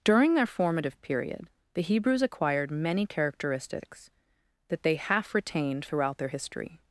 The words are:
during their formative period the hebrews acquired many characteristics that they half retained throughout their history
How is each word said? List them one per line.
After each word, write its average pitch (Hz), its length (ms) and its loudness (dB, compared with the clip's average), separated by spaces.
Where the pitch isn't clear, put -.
during 254 300 6
their 269 140 4
formative 165 540 -2
period - 480 -4
the 180 80 -2
hebrews 226 400 2
acquired 143 480 0
many 165 340 0
characteristics - 1040 -4
that 170 140 -4
they 160 120 4
half 202 400 -2
retained 143 500 -2
throughout 139 360 -2
their 135 100 -4
history - 520 -10